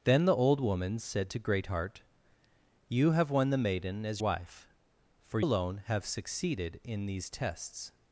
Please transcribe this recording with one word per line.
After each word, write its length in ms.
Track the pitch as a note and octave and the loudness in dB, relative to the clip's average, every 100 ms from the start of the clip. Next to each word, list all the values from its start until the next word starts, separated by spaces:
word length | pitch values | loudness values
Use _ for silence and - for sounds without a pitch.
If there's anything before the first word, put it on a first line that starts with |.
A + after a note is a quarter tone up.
Then 220 | - C3+ | 6 6
the 100 | F3+ | 6
old 240 | B2 B2+ C#3+ | 4 4 4
woman 400 | A#2+ F#2 F#2 A2 | 2 0 -2 -4
said 320 | - G#2 F#2+ | -4 -4 -2
to 80 | A#2 | -4
Great 280 | G#2+ G2 F#2+ | 0 0 0
Heart, 360 | F2+ F2+ - _ _ _ _ _ _ _ _ _ | -4 -4 -10 _ _ _ _ _ _ _ _ _
"You 240 | A#2+ D#3 | 2 4
have 200 | D#3+ D3+ | 4 2
won 180 | C#3 C3+ | 2 2
the 80 | C3+ | 2
maiden 480 | A2 F#2 F2+ G2+ | 2 0 -2 -6
as 160 | G#2+ G#2 | -6 -2
wife, 500 | G#2+ E2+ F2 - - _ _ _ _ _ | 0 -2 -6 -18 -20 _ _ _ _ _
for 160 | _ A2+ | _ 0
alone 420 | B2+ G#2 F2+ G2+ | 2 2 0 -6
have 200 | G2+ G#2+ | -4 -4
succeeded 760 | - - - - F3+ A2+ E2+ E2+ | -4 -8 -8 -6 -4 -4 -6 -8
in 220 | - G#2 | -8 -6
these 240 | G2+ F#2+ - | -4 -6 -8
tests." 640 | - A#2 D#2+ - - - _ _ | -6 -6 -6 -14 -14 -16 _ _